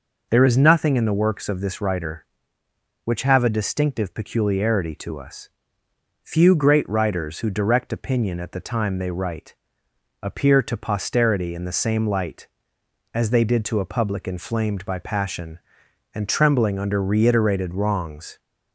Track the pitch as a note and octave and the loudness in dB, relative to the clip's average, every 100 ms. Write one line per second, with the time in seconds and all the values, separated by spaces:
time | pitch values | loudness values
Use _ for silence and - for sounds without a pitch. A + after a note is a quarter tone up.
0 | _ _ _ A#2 C3 A#2+ D3 E3 D#3 C3 | _ _ _ 4 4 6 4 4 2 0
1 | A2 G2+ G#2+ - - F#2 G2 - G2+ F#2 | 0 2 0 -2 -6 -4 -4 -2 -2 -2
2 | D#2+ E2 _ _ _ _ _ _ _ _ | -4 -8 _ _ _ _ _ _ _ _
3 | - A#2 C3+ C3+ A#2+ G#2+ G2+ - D3 B2+ | -4 -2 4 4 4 0 -2 0 0 0
4 | G2+ - - A#2 G#2 G2 A2 G#2+ E2 D#2 | -4 -4 -4 0 2 2 2 0 -2 -6
5 | - D2+ C2+ - - _ _ _ _ _ | -8 -8 -10 -18 -20 _ _ _ _ _
6 | _ _ - D#3+ F3 F3 C#3+ D3 - G#2+ | _ _ -4 4 6 6 4 2 2 0
7 | A2 F#2 D2+ - A2 G2 G#2 B2 - G#2 | 0 -2 -6 -4 -4 -2 2 0 0 -8
8 | - B2+ G#2 F2 F2 F#2 - A#2 G#2 F#2+ | -4 -2 -2 -4 -6 -10 -6 -2 -2 -2
9 | F#2 F2 F#2 D#2+ - _ _ _ _ _ | -4 -2 -4 -6 -14 _ _ _ _ _
10 | _ _ G2 - C#3 C#3 B2+ A2+ - G2+ | _ _ -10 0 4 4 2 -6 -4 -4
11 | - B2 A#2 G2+ F2 E2+ F2+ - A2+ A2 | -2 2 2 2 -2 -4 -4 -4 -2 0
12 | A2 G2 F2 - - _ _ _ _ _ | 0 -2 -4 -8 -20 _ _ _ _ _
13 | _ A#2 A2 A#2 A2+ A#2+ G#2 G#2+ F#2+ - | _ -4 0 2 2 0 0 -2 -2 -2
14 | G#2 G2+ - F2+ - A2+ G#2+ G2 F#2 F#2 | -2 -4 -6 -8 -4 -2 -2 -4 -6 -8
15 | - G#2 G2 - D#2+ D#2+ _ _ _ _ | -4 -4 -4 -6 -10 -12 _ _ _ _
16 | _ A2 G2+ - D3+ C3+ A2 G2 G2+ G2+ | _ -8 -4 2 2 4 2 0 -2 0
17 | F#2+ G#2+ A#2 A#2 G#2+ G2 F2+ F#2 G#2 G2 | 0 2 4 4 2 0 -2 -2 -2 -2
18 | E2 D2+ - - _ _ _ | -4 -12 -16 -20 _ _ _